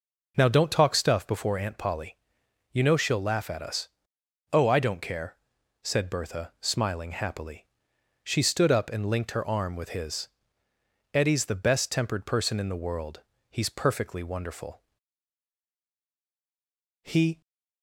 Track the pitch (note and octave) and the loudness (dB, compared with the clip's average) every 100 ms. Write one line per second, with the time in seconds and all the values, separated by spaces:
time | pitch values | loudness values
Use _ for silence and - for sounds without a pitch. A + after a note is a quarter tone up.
0 | _ _ _ - B2+ C#3+ E3+ - D3 - | _ _ _ 4 6 6 4 4 4 6
1 | - G#2+ - G#2 G#2+ G2 G#2 - G#2 D#2+ | 4 2 0 -2 0 -2 -4 -4 -4 -4
2 | D#2 _ _ _ _ _ _ B2+ C3+ D#3+ | -8 _ _ _ _ _ _ 0 2 2
3 | - A2 G2 A2 - D#2+ D2+ - - _ | 2 0 0 -2 -4 -10 -6 -8 -8 _
4 | _ _ _ _ _ D3+ A#2+ C3+ B2+ F2+ | _ _ _ _ _ 4 6 4 2 -4
5 | - F2 E2 _ _ _ _ _ - A2+ | -6 -8 -8 _ _ _ _ _ -2 -2
6 | F#2 F2+ D#2+ E2+ E2+ _ - - G#2 E2+ | 0 -6 -6 -8 -10 _ -4 0 0 -2
7 | E2+ E2+ G2+ - D#2+ D2 _ _ _ _ | -8 -6 -6 -6 -12 -14 _ _ _ _
8 | _ _ - D#3 C3+ - E3+ A#2+ - A2 | _ _ -4 0 0 2 4 4 2 -4
9 | G2+ A#2 A2+ A#2+ - G#2+ F#2 F2 E2+ F#2+ | 0 -2 -2 -4 -2 -2 -2 -6 -8 -8
10 | D#2 - - _ _ _ _ _ _ _ | -6 -8 -10 _ _ _ _ _ _ _
11 | _ C#3+ C#3+ D3 - G2 A#2+ C3 - - | _ 0 2 2 0 0 2 2 0 -2
12 | A#2 G#2 - A#2 - G#2+ G2 F2+ F2 E2+ | -2 -4 -2 -2 0 -2 -4 -4 -4 -4
13 | D#2 D#2 _ _ _ - G#2+ - C#3+ - | -6 -12 _ _ _ -6 -4 0 0 0
14 | G#2+ F2+ E2+ F2+ F2+ - - - _ _ | -6 -6 -6 -6 -6 -8 -12 -12 _ _
15 | _ _ _ _ _ _ _ _ _ _ | _ _ _ _ _ _ _ _ _ _
16 | _ _ _ _ _ _ _ _ _ _ | _ _ _ _ _ _ _ _ _ _
17 | - D#3+ E3 E3 _ _ _ _ | -2 2 2 0 _ _ _ _